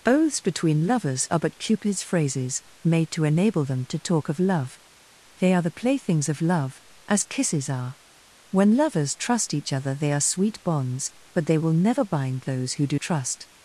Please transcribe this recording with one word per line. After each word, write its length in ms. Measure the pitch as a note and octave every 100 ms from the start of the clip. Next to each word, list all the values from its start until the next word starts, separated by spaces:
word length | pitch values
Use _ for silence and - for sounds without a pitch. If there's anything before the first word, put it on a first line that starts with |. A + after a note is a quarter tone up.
Oaths 380 | - C#4 D#4+ -
between 460 | G3+ - E3 D3+ E3+
lovers 400 | B3 D3+ C3 -
are 80 | E3+
but 220 | D#3+ -
Cupid's 420 | - A3 G#3 F#3+
phrases, 640 | - F3+ C#3+ C3 B2+ - - -
made 280 | E3 E3 D#3+
to 120 | -
enable 420 | D3+ D#3 G#3 E3+
them 200 | C3+ B2+
to 140 | B2+ D#3+
talk 300 | - E3 -
of 100 | F3
love. 400 | F#3 F3 B2+ - - - - - - -
They 160 | F#3
are 80 | F3+
the 160 | E3+ -
playthings 500 | A#3+ C4+ - D#3+ C#3+
of 140 | C#3+
love, 400 | E3 F3+ C3 - - - -
as 160 | G3+
kisses 460 | - - C4+ D#3 C3+
are. 280 | C3 B2+ - - - - - -
When 260 | F#3+ G3+
lovers 400 | A#3+ D4+ D#3+ C#3+
trust 380 | - - A#3+ -
each 180 | D3 -
other 220 | C#3 C#3
they 180 | C#3 D3
are 100 | C#3+
sweet 380 | - - G#3 -
bonds; 500 | - D#3 B2+ C3 - - -
but 100 | F3+
they 140 | D3+ D#3+
will 140 | D#3+
never 300 | D#3+ G3+ B3+
bind 380 | A3+ D#3 C3 C3
those 380 | - C3 B2+ -
who 80 | C#3+
do 120 | C#3+
trust. 500 | - D#3+ B2 - - -